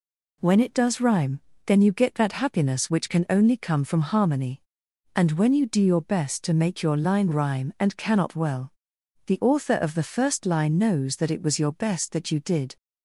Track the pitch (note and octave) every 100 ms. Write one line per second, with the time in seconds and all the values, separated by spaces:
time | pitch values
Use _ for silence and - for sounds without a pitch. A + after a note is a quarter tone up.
0 | _ _ _ _ F3 G3 B3 - A#3+ A#3+
1 | B3 G3+ C3+ C#3 _ - - G3+ G#3 F#3
2 | B3+ - G#3+ - B3+ F#3+ C#3 C3 - E3
3 | - F3 F3 F#3+ A3 B3 - D3+ C#3 E3
4 | D3+ G#3+ F#3+ C3+ B2+ C3+ _ _ _ _
5 | _ - E3+ D#3 A#3 C#4+ B3+ G#3 G3 F3
6 | E3 G3 C#3 - - D#3+ E3 F3+ D#3+ D3
7 | E3 G3+ G3 D3+ C#3+ C3+ C3 - G3+ -
8 | - G#3+ E3 D#3 D#3+ C3 C3+ _ _ _
9 | _ _ - F#3+ A#3 D4 - A3+ D#3 E3
10 | D#3 - C#4 - F#3 D#3+ D3+ D#3+ A3+ D#3
11 | C3+ - D#3+ D#3+ D#3 C#3+ D3 D3 A3 F3
12 | - D#3+ - D3+ - E3 C3 - _ _